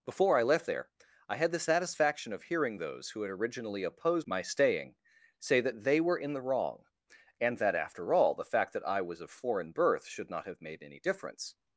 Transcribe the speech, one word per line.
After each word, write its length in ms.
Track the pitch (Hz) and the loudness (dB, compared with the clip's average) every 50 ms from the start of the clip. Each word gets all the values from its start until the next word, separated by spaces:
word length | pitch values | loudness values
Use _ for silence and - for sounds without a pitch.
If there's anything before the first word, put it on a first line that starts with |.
| _ | _
Before 320 | - - - 190 196 160 | -12 0 2 4 4 6
I 80 | 123 117 | 4 6
left 240 | 123 151 165 - | 4 4 2 2
there, 240 | - 82 64 - _ _ _ - _ _ _ _ | -2 -4 -4 -6 _ _ _ -20 _ _ _ _
I 80 | - 104 | -8 -2
had 160 | 127 160 170 | 0 0 0
the 80 | 170 165 | 0 -2
satisfaction 720 | - - 160 175 180 170 - - 156 147 147 - - 120 | 0 2 2 2 0 -2 0 2 2 2 2 -2 -8 -8
of 120 | 101 - - | -8 -8 -4
hearing 340 | - 170 165 147 120 107 | -2 0 0 0 0 -2
those 320 | 90 82 73 65 64 67 - | -4 -6 -6 -6 -8 -12 -10
who 120 | - 107 | -6 -6
had 80 | 104 98 | -6 -4
originally 540 | 95 92 110 120 120 127 117 107 101 101 92 | -2 -2 -2 -2 -2 -6 -8 -6 -4 -4 -4
opposed 440 | 85 - _ - 165 175 170 - | -4 -6 _ 0 0 0 0 -2
my 140 | - 92 92 | -2 -4 -4
staying 540 | 90 - - - 139 131 98 80 69 65 _ _ _ _ _ _ _ _ _ _ | -4 -4 2 2 4 4 4 0 -4 -8 _ _ _ _ _ _ _ _ _ _
say 200 | - - 143 123 | 0 2 2 4
that 240 | 117 131 117 110 101 | 4 2 -4 0 2
they 160 | 135 143 160 | 2 4 4
were 180 | 165 175 175 - | 4 2 0 0
in 160 | - 143 147 | -2 -4 -6
the 80 | 135 | -4
wrong, 420 | 127 131 135 120 92 71 57 - _ _ _ _ _ _ - - _ _ _ _ | -2 0 0 2 0 0 -4 -8 _ _ _ _ _ _ -20 -20 _ _ _ _
and 180 | 117 120 120 101 | 0 0 0 2
that 160 | 110 101 87 | 2 2 2
after 400 | 82 78 - - - 85 101 156 | 2 -2 -4 -6 -8 -2 2 4
all 220 | 180 131 80 71 | 6 6 4 4
the 80 | - - | 0 -4
fact 300 | - - 113 98 - - | 0 0 0 0 0 -4
that 120 | - - | -6 -2
I 160 | - 98 98 | -2 -2 -2
was 180 | 92 85 85 80 | -2 -4 -6 -10
of 120 | 87 - | -10 -16
foreign 400 | - - - 123 113 95 82 80 | -14 -8 -4 -2 -2 -2 -4 -4
birth 340 | 82 147 175 156 92 71 - | -2 2 2 2 2 0 -2
should 240 | - - - 92 - | -10 -10 -10 -10 -6
not 160 | - 82 - | -8 -8 -8
have 160 | 95 87 _ | -8 -12 _
made 220 | 82 78 80 76 73 | -12 -14 -12 -12 -14
any 160 | 73 71 69 | -18 -18 -6
difference. 560 | - 87 - - - 69 50 - - - - _ _ _ _ | -4 -4 -4 -4 -8 -12 -12 -12 -14 -14 -14 _ _ _ _